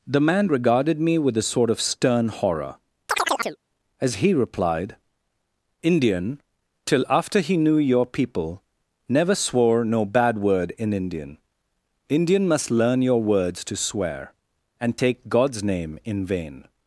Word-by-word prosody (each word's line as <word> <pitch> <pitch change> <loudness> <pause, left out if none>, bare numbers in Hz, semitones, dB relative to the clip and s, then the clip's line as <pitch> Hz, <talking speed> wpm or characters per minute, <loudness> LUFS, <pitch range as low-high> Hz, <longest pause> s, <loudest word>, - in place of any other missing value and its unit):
The 140 +2 +2
man 185 +7 +3
regarded 135 +3 +2
me 165 +1 +2
with 130 -7 0
a 110 - +1
sort 120 0 +1
of 110 - 0
stern 120 -4 +1
horror, - - -3 1.2
as 130 -3 0
he 195 +3 +2
replied, 90 - -2 0.9
"Indian, 125 - +1 0.5
till - - +2
after 210 - +2
he 190 0 -1
knew 155 -2 +3
your 125 -4 +3
people, 100 - -5 0.4
never 195 +5 +2
swore 120 -7 +2
no 110 -1 0
bad 120 +1 +2
word 95 -3 0
in 105 -2 -2
Indian. 80 -6 -7 0.7
Indian 175 +6 +2
must 150 -5 0
learn 120 +2 +2
your 125 -2 +3
words 95 -4 0
to - - -7
swear - - -4 0.5
and 120 -1 -2
take 125 -1 -1
God's 120 -3 +1
name 85 -6 -4
in 100 -4 -5
vain." 80 -8 -7
120 Hz, 140 wpm, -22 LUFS, 100-145 Hz, 1.2 s, man